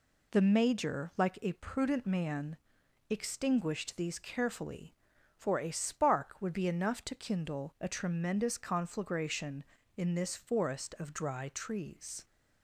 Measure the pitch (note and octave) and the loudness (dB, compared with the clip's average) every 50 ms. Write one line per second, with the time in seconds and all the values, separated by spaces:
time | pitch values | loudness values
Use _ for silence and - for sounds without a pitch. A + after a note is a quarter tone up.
0 | _ _ _ _ _ _ - G#3 F#3+ G3 G3+ A3+ A#3 B3 B3+ G#3 - D3+ - C#3 | _ _ _ _ _ _ 4 6 6 8 8 6 6 4 4 2 0 -2 -2 -4
1 | D3 E3+ _ - F#3 F#3 F#3 - - F#3+ E3+ _ - - - C4 C4+ C4 C#4+ B3+ | -6 -4 _ 2 2 2 2 -2 -4 -4 -4 _ -10 -4 0 0 2 2 2 0
2 | - F#3+ F#3+ F3+ E3+ D#3 D3 C#3+ D3 D3+ D#3+ - _ _ _ _ _ _ _ _ | 0 0 0 0 0 -2 -2 -4 -4 -6 -8 -12 _ _ _ _ _ _ _ _
3 | _ _ A3 G#3+ - - - - C4+ C4+ C4 A#3+ E3+ D#3 D3+ - - - - - | _ _ -4 -4 -2 -8 -4 0 2 4 4 4 4 2 -2 -2 -6 -8 -4 -2
4 | F3 E3+ E3+ - - - - B3 A#3+ A#3 - - D#3 D3+ - - - D#3+ _ _ | -2 -2 -2 -6 -10 -6 -2 0 0 0 -2 -4 -8 -8 -8 -12 -14 -18 _ _
5 | _ _ _ _ _ _ _ _ - G3+ F#3 B2+ C#3 E3 D#3+ - - - - _ | _ _ _ _ _ _ _ _ 0 2 2 2 2 -2 -2 -2 -4 -4 2 _
6 | D4 D4 A3 C#3 D3+ - - - G3+ F3+ E3 G3 F3+ F3+ E3+ F3 F#3 G#3 B3 - | 6 6 6 4 2 -8 -10 -4 -4 -2 0 0 0 2 2 2 0 0 0 -2
7 | - - C4 _ - - G#3 F3 D#3+ D3+ D3 C#3 C#3 D#3 _ _ - F#3 - - | -6 -8 -8 _ -4 -2 -2 -2 0 -2 -4 -4 -6 -8 _ _ -6 -6 -4 -2
8 | - F3+ E3+ E3 E3+ F3 F#3+ G#3 A#3 A#3+ - - - - F#3 F3 F3 E3+ - G#3+ | -2 0 0 0 0 0 2 2 0 0 -2 -4 -4 -2 0 0 0 -2 -4 -6
9 | F#3+ - F3+ D#3+ D#3 D3+ - - - C#3+ C#3 C#3 - _ - _ _ _ _ - | -4 -2 -2 -2 0 -2 -2 -4 -4 -6 -8 -8 -10 _ -20 _ _ _ _ -2
10 | F3 F3 F3 F3 F3+ - - - - - A#3+ A3 F3+ C3+ C3+ - - - - - | 0 2 2 2 0 -2 -4 -8 -4 0 2 2 2 2 0 -4 -6 -10 -8 -8
11 | E3 C#3+ D3 - D#3 C#3+ C3 B2+ C3+ C#3+ _ - - - A3 G#3 - - - - | -8 -8 -4 -4 -4 -2 -2 -4 -6 -6 _ -8 -6 -4 -4 -4 -4 -6 -10 -14
12 | - - - - - _ _ _ _ _ _ _ | -12 -12 -12 -12 -12 _ _ _ _ _ _ _